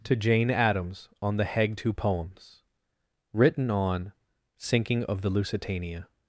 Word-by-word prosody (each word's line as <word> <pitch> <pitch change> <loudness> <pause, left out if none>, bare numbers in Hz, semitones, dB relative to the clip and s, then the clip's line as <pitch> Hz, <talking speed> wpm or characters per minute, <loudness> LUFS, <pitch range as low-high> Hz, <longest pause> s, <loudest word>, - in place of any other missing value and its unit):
To 120 +4 +2
Jane 115 +2 +3
Addams 100 -7 0
on 105 0 -1
the 105 - +2
Hague 110 0 0
Two 110 +1 -2
Poems, 95 -1 -5 0.7
written 125 +2 +4
on 95 -1 -1 0.5
Sinking 120 0 0
of 100 -3 -4
the 100 - -1
Lusitania. 95 -4 -4
105 Hz, 135 wpm, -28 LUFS, 95-115 Hz, 0.7 s, written